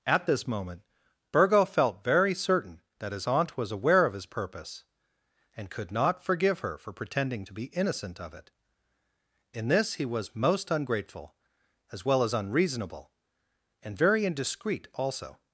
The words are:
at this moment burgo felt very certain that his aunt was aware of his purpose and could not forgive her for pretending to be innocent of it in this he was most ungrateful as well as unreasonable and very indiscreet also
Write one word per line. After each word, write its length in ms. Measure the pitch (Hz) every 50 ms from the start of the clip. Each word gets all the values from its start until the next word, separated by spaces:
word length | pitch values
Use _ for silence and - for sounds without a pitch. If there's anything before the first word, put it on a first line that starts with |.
| _
at 220 | 123 139 - -
this 220 | - 147 123 -
moment 360 | - 113 104 95 90 87 87 _ _ _ _ _ _ _ _ _ _
burgo 340 | - 147 180 190 214 208 190
felt 380 | - - 165 139 117 90 98 -
very 300 | 123 135 175 190 196 180
certain 480 | - - - 185 175 - 90 82 - _ _ _ _
that 120 | 107 101
his 160 | 101 98 -
aunt 300 | 120 127 151 170 - -
was 140 | - 117 98
aware 340 | 107 98 104 147 180 190 170
of 80 | 123 98
his 120 | 98 -
purpose 600 | _ - 117 101 90 - 85 80 - - - _ _ _ _ _ _ _ _ _ _ _ _ _ _ _
and 140 | - 104 90
could 220 | - - 104 90
not 320 | 101 113 127 165 180 - -
forgive 360 | - 185 165 185 196 190 -
her 180 | - 98 78
for 140 | - - 107
pretending 540 | 95 - 113 98 - 139 139 135 127 104 95
to 100 | - 95
be 120 | 104 120
innocent 560 | - - - - 196 - - - 95 87 -
of 120 | 90 82 87
it 180 | 82 - - _ _ _ _ _ _ _ _ _ _ _ _ _ _ _ _ _ _ _ _ -
in 160 | 117 110 120
this 260 | 156 208 214 - -
he 100 | - 143
was 300 | 120 117 113 101 - _
most 360 | 107 120 147 190 190 - -
ungrateful 640 | 165 151 147 123 117 104 95 - - 87 73 - _ _ _ _ _ _ _ _ _ _ _ _
as 140 | - 95 90
well 180 | 131 135 131 123
as 100 | 110 117
unreasonable 760 | 110 101 98 110 156 190 170 135 117 101 82 78 76 - _ _ _ _ _ _ _ _ _ _ _ _ _ _ _
and 160 | - 107 101
very 280 | 92 151 185 214 220 208
indiscreet 640 | 185 156 139 131 - - _ - 214 185 117 - - -
also 440 | - 135 135 127 - - 69 - _ _ _